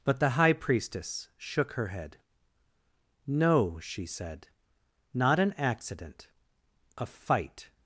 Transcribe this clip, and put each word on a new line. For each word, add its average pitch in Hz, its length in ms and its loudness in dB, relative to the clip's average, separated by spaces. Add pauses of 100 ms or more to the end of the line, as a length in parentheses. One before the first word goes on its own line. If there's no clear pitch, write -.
But 131 160 0
the 143 120 2
High 160 220 4
Priestess - 840 -2
shook - 360 -2
her 113 140 -4
head. 87 300 -10 (1080)
"No," 139 520 4
she - 260 -10
said. 82 420 -10 (680)
"Not 127 260 4
an 196 140 2
accident. 113 720 -6 (720)
A 120 80 -4
fight. - 680 -2 (140)